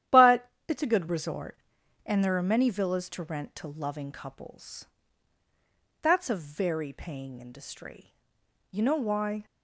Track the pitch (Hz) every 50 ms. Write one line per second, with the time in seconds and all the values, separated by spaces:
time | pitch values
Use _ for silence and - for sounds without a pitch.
0 | _ _ - 254 254 247 247 247 - _ _ _ _ - 294 - 302 226 220 190
1 | 165 165 175 160 - 165 151 147 147 143 - _ _ _ _ _ _ _ _ _
2 | _ - 208 196 196 190 185 180 175 185 214 240 262 254 185 202 196 180 185 185
3 | 175 - - - 165 156 160 147 147 - _ - - 147 147 156 151 143 143 151
4 | 139 139 - - - 135 - - - - - - - - - - - _ _ _
5 | _ _ _ _ _ _ _ _ _ _ _ _ _ _ _ _ _ _ _ _
6 | - 311 349 370 - - 220 175 151 147 147 - 190 180 160 160 156 139 147 -
7 | - 170 147 135 135 135 131 120 123 123 123 147 - - - - 160 151 - -
8 | - _ _ _ _ _ _ _ _ _ _ _ _ _ - 196 220 262 302 311
9 | 240 214 208 208 208 208 208 214 208 _ _ _